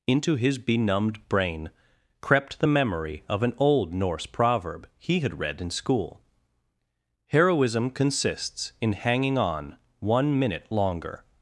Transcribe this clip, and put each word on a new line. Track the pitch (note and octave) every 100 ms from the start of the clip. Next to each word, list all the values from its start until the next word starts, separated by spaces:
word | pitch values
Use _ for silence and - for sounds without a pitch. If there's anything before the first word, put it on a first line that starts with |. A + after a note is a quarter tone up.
| -
Into | C3 D3
his | C#3+ B2+ C3+
benumbed | A2+ A#2 G#2+ G2 G#2+ A2 -
brain | G2+ F#2 D#2+ D#2 _ _ _ _ _
crept | - C#3 C#3 -
the | D3+
memory | D3 B2+ E2 D#2+ D2+ -
of | G#2
an | A#2+ -
old | C#3+ C#3+ F2+
Norse | F2+ F#2+ D#2+ -
proverb | - A#2+ A#2+ E2+ D#2+ - _
he | - F3
had | B2+ D#2+
read | D2+ D2
in | F2
school: | - - B2+ F2 - _ _ _ _ _ _ _ _ _ _ _
"Heroism | D3 F3+ E3 B2+ A2+ B2+
consists | B2+ C#3 C#3 G#2+ D#2 - - - _
in | A2
hanging | G2 A#2+ B2 C3+ C3
on, | F#2+ D#2 D2 - _ _
one | G2 A#2+ D3 C3+
minute | C3 D#2+ _
longer. | A2 G2 F2 E2 - _ _